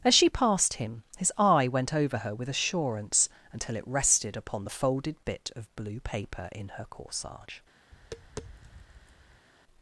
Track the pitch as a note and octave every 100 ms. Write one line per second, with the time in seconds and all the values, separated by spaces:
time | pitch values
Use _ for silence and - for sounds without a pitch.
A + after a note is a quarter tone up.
0 | B3 - E4+ - A#3+ F#3+ - - A2 A2+
1 | _ - F#3 - G#3 D#3+ B2+ C3 C3 D#3
2 | C#3+ A#2 G#2+ G#2+ B2+ C3 - F3+ C#3 G#2+
3 | G#2 - - - _ - - A2+ - C3+
4 | - - G#2+ A2 - A2 G2 - C3+ C3+
5 | D#3 D#3 - G2 - - G#2+ - G#2+ A2
6 | - A2 F#2+ - F2+ G#2 G2 - - -
7 | - - - - - - _ _ _ -
8 | - - - - - - - - - -
9 | - - - - _ _ _ _